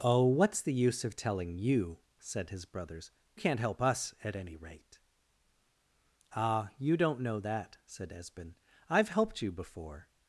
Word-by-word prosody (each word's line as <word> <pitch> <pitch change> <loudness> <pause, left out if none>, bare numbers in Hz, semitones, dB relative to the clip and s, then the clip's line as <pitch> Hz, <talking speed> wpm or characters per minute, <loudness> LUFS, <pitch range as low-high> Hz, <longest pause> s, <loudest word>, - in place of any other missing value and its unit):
'Oh, 120 +1 +6
what's 185 +12 +5
the 155 - 0
use 125 -1 +3
of 115 -4 -4
telling 90 -5 -3
you?' 105 -8 +1 0.2
said - - -6
his 95 -3 -10
brothers. 85 -3 -11 0.2
'Can't - - 0
help 120 0 -2
us, 130 0 +2
at 105 -2 -5
any 90 -4 -9
rate.' 80 -1 -18 1.3
'Ah, 110 -1 0
you 155 +5 +2
don't 155 -7 +2
know 110 -4 -2
that,' 105 -1 -5
said - - -11
Esben; 85 0 -14 0.3
'I've 215 0 +6
helped 220 +1 +1
you 105 -4 -3
before. 80 -3 -13
110 Hz, 160 wpm, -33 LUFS, 85-125 Hz, 1.3 s, Oh